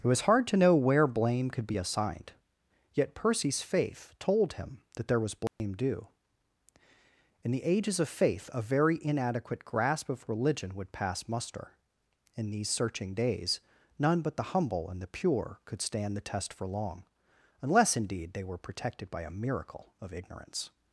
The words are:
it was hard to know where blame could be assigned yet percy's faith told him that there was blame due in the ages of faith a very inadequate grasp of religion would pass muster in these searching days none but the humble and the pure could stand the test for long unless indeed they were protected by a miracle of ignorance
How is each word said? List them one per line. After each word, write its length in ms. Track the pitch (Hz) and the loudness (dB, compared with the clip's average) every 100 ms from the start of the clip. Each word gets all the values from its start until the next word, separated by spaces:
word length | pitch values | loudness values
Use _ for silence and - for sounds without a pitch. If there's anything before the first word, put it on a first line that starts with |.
it 40 | 120 | 4
was 140 | 127 | 4
hard 260 | - 240 240 | 6 6 6
to 100 | 196 | 6
know 180 | 180 | 8
where 300 | 165 127 143 | 8 6 6
blame 460 | 151 117 117 123 127 | 4 4 2 2 0
could 160 | - 107 | -2 -2
be 100 | 101 | -2
assigned 560 | 90 - 107 - - - _ _ _ _ _ | 0 0 -2 -4 -14 -20 _ _ _ _ _
yet 200 | - 139 | -2 -2
percy's 460 | - 220 226 147 - | 0 0 2 0 -2
faith 540 | - 185 107 - - _ | 0 0 0 -4 -20 _
told 360 | - 208 185 | 0 2 2
him 280 | - 87 131 _ - | -2 -10 -12 _ -8
that 120 | 110 | 0
there 120 | 117 | 2
was 140 | 107 | 2
blame 400 | - 110 _ 104 | -2 -6 _ -6
due 340 | 95 131 107 - _ _ _ _ _ _ _ _ _ _ _ _ _ | -2 -2 -2 -8 _ _ _ _ _ _ _ _ _ _ _ _ _
in 80 | 120 | -4
the 100 | 127 | -2
ages 360 | 156 196 208 180 | 2 0 0 -2
of 80 | 156 | -2
faith 420 | - 165 95 - | 2 2 2 -6
a 100 | 123 | -8
very 380 | 110 139 156 165 | 0 4 4 2
inadequate 600 | 151 147 123 117 - 117 | 0 0 0 -2 -6 -10
grasp 440 | - 117 123 156 - | -2 0 2 0 -4
of 200 | 127 - | -6 -4
religion 480 | 110 135 143 92 95 | 0 0 0 -4 -8
would 160 | 95 | -10
pass 340 | - 98 87 - | -2 -2 -2 -4
muster 500 | 117 - - - _ _ _ _ _ _ - | -4 -4 -12 -14 _ _ _ _ _ _ -8
in 140 | 107 | -6
these 180 | 104 104 | -4 -4
searching 440 | - 117 - 95 | -2 -2 -2 -6
days 460 | 95 123 104 87 - _ _ _ - | 0 0 0 -2 -4 _ _ _ 0
none 240 | 147 175 | 2 2
but 140 | 156 - | 0 -4
the 180 | 113 | 0
humble 340 | 190 143 92 82 | 0 0 -2 -4
and 140 | 90 | -8
the 60 | 98 | -8
pure 500 | - 185 123 87 92 | -2 0 2 -2 -10
could 180 | - 104 | -12 -8
stand 340 | - 107 104 101 | -4 -4 -2 -4
the 120 | - | -4
test 240 | 101 - | -4 -6
for 160 | - 95 | -8 -6
long 340 | 98 104 85 - _ _ _ _ _ | -4 -4 -8 -18 _ _ _ _ _
unless 360 | 131 208 214 127 | 2 4 4 2
indeed 380 | 101 95 82 | -2 -4 -6
they 100 | 101 | -8
were 120 | 92 90 | -8 -8
protected 540 | - - 123 - 101 | -10 -6 -6 -6 -10
by 120 | 85 | -8
a 100 | 80 | -8
miracle 600 | 92 120 110 - - - _ | -6 -4 -4 -6 -16 -18 _
of 120 | 101 | -12
ignorance 580 | 85 - - - - - _ _ | -12 -12 -16 -10 -10 -10 _ _